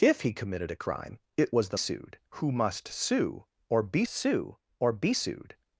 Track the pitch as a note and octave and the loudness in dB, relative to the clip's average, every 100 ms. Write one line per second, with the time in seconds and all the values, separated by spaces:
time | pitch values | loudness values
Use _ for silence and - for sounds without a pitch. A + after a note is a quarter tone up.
0 | B3+ D4+ B2+ G#2 G2+ F2+ E2+ E2 - D2+ | 6 6 0 -2 -4 -4 -4 -4 -4 -4
1 | - - _ - - A#2+ G2+ G2 - F#2 | -6 -14 _ 0 4 4 2 -2 -2 -6
2 | - - _ - D3+ B2 G#2+ - - - | -8 -20 _ -4 -2 2 0 -2 -10 -6
3 | - B3 G2 - - _ _ A2+ G#2 D#3+ | 0 0 0 -4 -16 _ _ 2 2 0
4 | A#3 - C4+ B2 G#1 - _ _ A#2+ G#2+ | 0 -2 0 0 -2 -12 _ _ 0 2
5 | F#3 B3+ F#2+ A#1 - - _ | 0 0 -2 -6 -12 -20 _